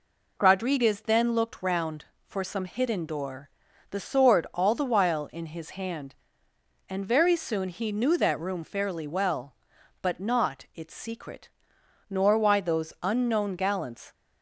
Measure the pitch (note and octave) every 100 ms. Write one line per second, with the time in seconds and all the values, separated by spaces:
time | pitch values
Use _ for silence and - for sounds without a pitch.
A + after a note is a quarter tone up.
0 | _ _ _ _ F#3+ F#3+ A#3+ C#4 A#3 G3+
1 | - A3+ A#3+ A3+ A3+ - F#3 F3 E3 D3+
2 | - _ _ G3 F#3 G3 F#3 - B3+ G3
3 | D#3+ D3+ C#3 C3 C#3+ _ _ _ _ G3+
4 | - C4+ C4 F#3+ - - F#3+ A#3 C4+ A3
5 | F3+ D#3 D3 E3 D#3+ E3 D#3 - F#3+ E3
6 | C#3 - _ _ _ _ _ _ _ F#3+
7 | F#3+ B3 F4+ E4+ - G#3 F#3 E3+ A3 G#3
8 | B3+ E4 G3 C#3+ F3 F3+ D#3+ G3+ G3+ E3+
9 | D3+ F3 G3 C#3+ C3+ _ _ _ _ _
10 | F3+ F3 G3+ B3 E3+ C#3 - - D#3+ -
11 | - A3+ - F2+ - _ _ _ _ _
12 | _ F#3+ G3 A3 G#3+ G3+ F3 D#3+ D#3+ -
13 | F#3 A#3+ A#3+ A3 G3+ F#3 F#3+ G3+ C3+ A#2
14 | - _ _ _